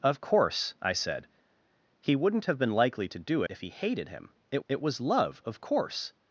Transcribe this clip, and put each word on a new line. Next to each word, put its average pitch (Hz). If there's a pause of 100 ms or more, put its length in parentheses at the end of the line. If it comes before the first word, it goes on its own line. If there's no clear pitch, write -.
"Of 143
course!" -
I 95
said. - (720)
"He 143
wouldn't 196
have 147
been 123
likely 107
to 90
do 139
if -
he 92
hated 190
him. - (180)
It -
it 139
was 135
love, 123
of 113
course!" - (180)